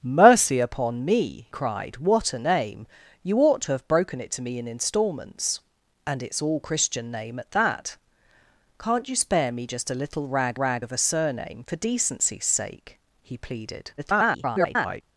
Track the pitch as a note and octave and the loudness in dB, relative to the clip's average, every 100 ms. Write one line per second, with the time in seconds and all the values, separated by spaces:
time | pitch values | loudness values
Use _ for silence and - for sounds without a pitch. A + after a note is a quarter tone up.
0 | B2+ C#3+ G#3+ A#3+ - C3 A#2+ - A#2+ A#2+ | 0 10 10 10 4 2 0 0 -4 -2
1 | C#3 A#3 C3+ C2+ - - B2+ G2+ G2 - | 0 2 0 -6 -16 -6 -4 -4 -8 -2
2 | E3+ A3 - A#2+ C3+ F3+ A2 G#2+ A2 - | 2 2 2 -2 0 0 0 -8 -18 -20
3 | - _ F3+ A3 D4+ C4+ - C3 _ D#3+ | -20 _ 0 6 6 4 0 -2 _ 2
4 | F#3 C3 A#2 - B2 B2 A#2+ A#2 - G#3+ | 2 -6 -8 -6 -6 -6 -6 -4 -2 2
5 | G#3+ D3 - - - - _ _ _ _ | 0 -2 -12 -6 -4 -4 _ _ _ _
6 | - C3+ B2 - D3+ D#3 - D#3 - B2 | -6 -6 -6 -4 -2 -2 -2 0 0 -2
7 | A#2 A#2 A2+ B2 - G3 A3 - - - | -6 -8 -8 -10 -4 0 2 0 -10 -16
8 | _ _ _ _ _ _ _ _ A3+ A#3+ | _ _ _ _ _ _ _ _ 0 0
9 | C4+ B3+ - F3 C3 A#2+ A#2+ B2 - B2+ | 0 -2 2 2 2 -2 -8 -8 -6 -4
10 | C#3+ D#3+ C#3+ C3+ B2+ A#2+ C3 B2 A#2 B2+ | -4 -4 -2 0 0 0 -2 -2 -4 -2
11 | - D#3+ D#3 A#2+ - - C3 E3 A3 A#3+ | 0 2 0 -2 -8 -12 -10 -4 -2 0
12 | - - - G#2+ - - - - - - | -2 -2 -4 -2 -2 0 -2 -12 -20 -20
13 | _ _ - B2 - A#2+ A2 - - - | _ _ -14 -12 -8 -10 -8 -12 -12 -12
14 | C#3+ G#3 A3 - C3 A#2 E3+ - G#2+ - | -2 2 2 0 -2 0 2 0 -2 -6
15 | _ | _